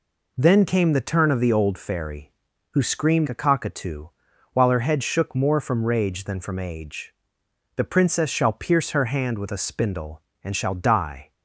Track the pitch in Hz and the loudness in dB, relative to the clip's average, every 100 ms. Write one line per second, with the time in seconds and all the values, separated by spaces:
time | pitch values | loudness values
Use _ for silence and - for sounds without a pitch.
0 | _ _ _ - 151 202 190 185 170 143 | _ _ _ 2 6 6 4 4 4 2
1 | - 165 156 127 120 107 101 95 - 90 | 2 2 2 2 2 4 2 0 -6 -4
2 | 78 73 73 _ _ _ _ 147 123 - | -4 -8 -14 _ _ _ _ -2 -2 -2
3 | 156 165 147 120 151 139 101 - 90 76 | 0 2 0 -2 0 0 -2 -6 -8 -8
4 | 76 _ _ _ _ 127 127 123 123 151 | -12 _ _ _ _ 2 2 2 0 -2
5 | - - 160 131 139 151 - 120 113 117 | 0 -2 0 0 0 0 0 -2 0 0
6 | 101 92 95 95 95 92 92 80 78 - | 0 -4 -6 -6 -6 -6 -6 -8 -10 -14
7 | - _ _ _ _ _ _ - - 185 | -16 _ _ _ _ _ _ -6 0 2
8 | 180 - 151 - 120 - - 170 - 151 | 2 0 -2 0 0 0 0 0 2 -2
9 | 120 139 127 107 101 101 - - 110 90 | 0 -2 -2 -4 -6 -6 -8 -2 -2 -2
10 | 78 78 _ _ 101 101 107 92 123 107 | -8 -14 _ _ -6 -4 -4 -2 2 2
11 | 78 69 - _ | 0 -10 -20 _